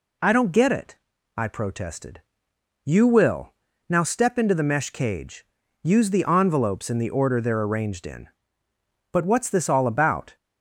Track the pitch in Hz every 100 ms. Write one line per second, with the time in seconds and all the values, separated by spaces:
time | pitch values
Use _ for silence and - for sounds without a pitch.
0 | _ _ 180 233 226 160 262 170 - -
1 | _ _ _ - 110 - 101 - 87 -
2 | 64 - _ _ _ _ _ _ - 180
3 | 240 233 147 78 - _ _ _ _ 175
4 | 165 - 240 247 220 170 147 143 - -
5 | 123 90 65 - _ _ _ _ 151 214
6 | 208 196 143 175 190 156 110 95 - 117
7 | 117 135 135 123 117 110 104 110 107 92
8 | 78 60 58 _ _ _ _ _ _ _
9 | _ 180 170 240 - 190 160 135 127 117
10 | 151 82 - _ _ _